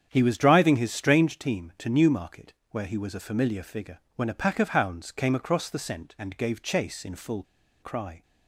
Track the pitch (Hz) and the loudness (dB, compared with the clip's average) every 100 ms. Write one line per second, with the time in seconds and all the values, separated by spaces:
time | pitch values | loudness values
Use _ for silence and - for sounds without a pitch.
0 | _ 131 120 110 139 170 165 131 117 - | _ 2 2 6 6 8 6 4 0 -2
1 | - 151 160 - 147 98 85 - 120 127 | 4 4 4 0 -6 -6 -8 -10 -2 4
2 | 160 113 80 - - _ _ 113 95 104 | 4 2 -6 -16 -20 _ _ -8 -6 -6
3 | 101 92 - 110 131 101 87 110 95 80 | -6 -10 -6 -2 0 -2 -8 -12 -12 -18
4 | _ - 117 - 196 - 208 151 101 85 | _ -6 -6 -2 -2 0 0 0 -2 -6
5 | - - 131 131 - 165 - 151 - 87 | -12 -4 -2 -2 -2 -4 -4 -10 -10 -12
6 | - - 101 92 117 110 - 185 90 - | -12 -12 -12 -6 -4 -4 -4 -4 -4 -10
7 | 98 87 - 110 - _ _ _ - 123 | -12 -12 -8 -10 -10 _ _ _ -10 -8
8 | 98 80 _ _ | -8 -14 _ _